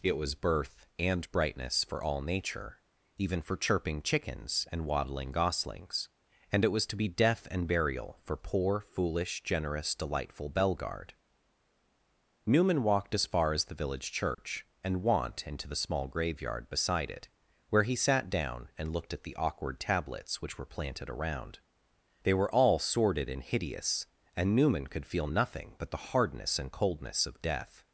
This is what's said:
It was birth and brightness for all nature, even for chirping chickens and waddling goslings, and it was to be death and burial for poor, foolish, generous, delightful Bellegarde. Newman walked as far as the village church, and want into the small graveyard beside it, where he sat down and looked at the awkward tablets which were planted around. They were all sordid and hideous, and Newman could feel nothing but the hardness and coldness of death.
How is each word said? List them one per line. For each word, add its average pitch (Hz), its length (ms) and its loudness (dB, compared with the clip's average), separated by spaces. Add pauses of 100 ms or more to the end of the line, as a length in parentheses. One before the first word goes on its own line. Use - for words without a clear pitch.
It 90 140 2
was 73 160 -2
birth 78 540 -2 (100)
and 90 340 0
brightness 76 520 0
for - 180 -4
all 71 200 0
nature, 90 600 -4 (380)
even 90 220 0
for 92 140 -2
chirping 85 460 0
chickens - 720 -2
and 82 140 -2
waddling 69 460 -2
goslings, 82 800 -2 (420)
and 101 140 4
it 104 60 4
was 107 160 0
to - 80 -6
be 107 120 0
death 110 440 4
and 90 160 0
burial 71 560 0
for 80 120 -2
poor, 98 460 0
foolish, 87 600 -2
generous, 76 500 -2
delightful 71 560 -4
Bellegarde. 85 640 0 (1300)
Newman 160 340 6
walked 104 320 2
as 101 140 0
far 80 260 4
as 78 120 0
the 78 100 -10
village 69 360 -4
church, - 540 -4 (180)
and 92 200 0
want 82 420 0
into 73 220 -8
the 71 80 -6
small 69 320 -2
graveyard 65 600 -4
beside 76 440 -2
it, - 180 -14 (400)
where 107 140 6
he 120 120 0
sat 127 360 2
down 64 380 -2 (100)
and 80 120 -2
looked 82 220 -4
at - 80 -8
the - 140 -12
awkward 73 440 -2
tablets 76 640 -4
which - 160 -8
were - 80 -8
planted - 460 -6
around. 67 480 -4 (640)
They 95 100 4
were 95 180 4
all 113 280 6
sordid 85 500 2
and 67 140 -6
hideous, 73 640 -2 (280)
and 95 200 2
Newman 110 320 4
could 73 180 -6
feel 78 220 0
nothing 101 520 -2
but - 120 -6
the - 180 -6
hardness 87 500 0
and 67 140 -6
coldness 78 540 0
of - 160 -12
death. - 420 -4 (100)